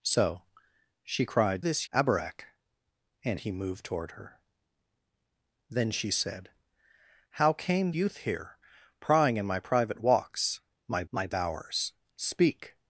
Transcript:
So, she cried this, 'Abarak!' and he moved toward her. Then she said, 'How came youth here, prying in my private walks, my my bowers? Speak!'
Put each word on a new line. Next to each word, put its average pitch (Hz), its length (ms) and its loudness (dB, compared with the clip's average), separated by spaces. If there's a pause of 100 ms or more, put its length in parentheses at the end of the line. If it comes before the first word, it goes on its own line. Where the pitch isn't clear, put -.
So, 87 420 0 (600)
she - 220 -2
cried 101 400 2
this, 165 340 -2
'Abarak!' 101 520 2 (800)
and 107 160 -2
he 107 120 -6
moved 95 340 -6
toward 82 260 -6
her. - 300 -18 (1300)
Then 110 220 0
she 104 200 -4
said, 95 380 -6 (840)
'How 151 220 2
came 180 400 0
youth 180 240 -2
here, 82 400 -6 (420)
prying 147 380 4
in 101 80 -2
my 95 140 0
private 120 420 0
walks, - 600 2 (280)
my 90 240 -2
my 95 160 -2
bowers? - 680 -4 (220)
Speak!' - 600 0 (140)